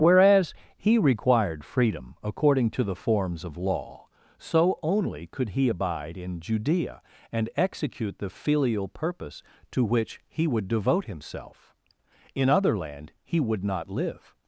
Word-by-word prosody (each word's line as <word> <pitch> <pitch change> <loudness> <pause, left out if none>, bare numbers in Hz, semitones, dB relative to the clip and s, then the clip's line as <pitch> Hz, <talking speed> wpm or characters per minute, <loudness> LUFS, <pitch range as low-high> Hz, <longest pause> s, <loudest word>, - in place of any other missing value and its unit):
Whereas 185 +2 +7 0.2
he 220 +3 +4
required 115 - +3
freedom 105 - -1
according 125 +2 +3
to 125 - 0
the 100 -4 -3
forms 95 -5 -1
of 85 -4 -8
law, 95 +2 -4 0.3
so 165 +3 +2
only 160 - -1
could 130 +2 -4
he 130 +6 +2
abide 85 -6 -2
in 90 -1 -7
Judea 110 - -1 0.3
and 115 0 -1
execute 145 - -2
the 100 - -4
filial 115 -2 0
purpose 160 - -6 0.3
to 125 - +2
which 115 0 0
he 165 +1 -1
would 110 -9 -1
devote 115 - +1
himself: 85 -9 -12 0.6
in 135 -1 +2
other 185 - +4
land 75 -2 -9
he 170 - 0
would 110 -6 -1
not 95 -4 -3
live. - - -5
115 Hz, 145 wpm, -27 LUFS, 95-150 Hz, 0.6 s, Whereas